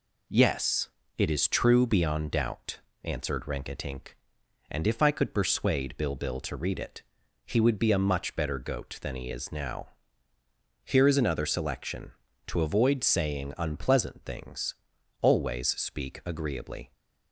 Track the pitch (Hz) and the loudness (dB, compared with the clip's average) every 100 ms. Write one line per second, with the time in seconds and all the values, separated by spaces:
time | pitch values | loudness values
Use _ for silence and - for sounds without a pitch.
0 | _ _ _ 104 117 - - - - _ | _ _ _ 4 4 4 -4 -4 -6 _
1 | _ - 90 76 - - 120 123 120 101 | _ 0 2 2 0 2 6 6 6 4
2 | 80 78 76 76 60 55 - - _ _ | 4 0 0 0 -2 -6 -12 -14 _ _
3 | - 65 - 69 69 69 67 73 71 67 | -6 -4 -2 -4 -2 -4 -4 -8 -6 -8
4 | - - _ _ _ _ _ 76 90 113 | -12 -20 _ _ _ _ _ 0 0 4
5 | 147 147 131 104 95 - 101 76 65 - | 2 2 -2 0 0 0 0 0 -2 -2
6 | 73 67 67 64 - 65 90 95 - - | -2 -2 -4 -4 -6 -4 -2 -2 -6 -12
7 | _ _ _ _ - 117 113 107 110 98 | _ _ _ _ -2 4 4 4 2 4
8 | 98 90 - - 73 67 67 62 58 - | 4 2 0 -4 -2 -2 -4 -6 -8 -8
9 | 76 64 62 60 - 76 69 50 50 _ | -6 -6 -6 -8 -6 -6 -6 -6 -12 _
10 | _ _ _ _ _ _ _ _ - 131 | _ _ _ _ _ _ _ _ 0 4
11 | 139 139 104 78 78 - 76 65 - 62 | 4 4 2 0 -2 -2 -2 -4 -8 -10
12 | 53 _ _ _ - 85 78 101 131 143 | -12 _ _ _ -4 0 2 4 2 2
13 | - 92 76 71 69 - 82 76 - 135 | 0 0 0 -2 -6 -4 -4 -2 2 2
14 | - - - - - - - - _ _ | 2 -10 -10 -10 -10 -10 -10 -10 _ _
15 | _ _ 127 113 69 62 64 - - - | _ _ 2 4 0 -2 -4 -4 -8 -6
16 | 67 - - 80 76 65 57 57 62 _ | -8 -8 -8 -4 -4 -4 -8 -10 -12 _
17 | _ _ _ | _ _ _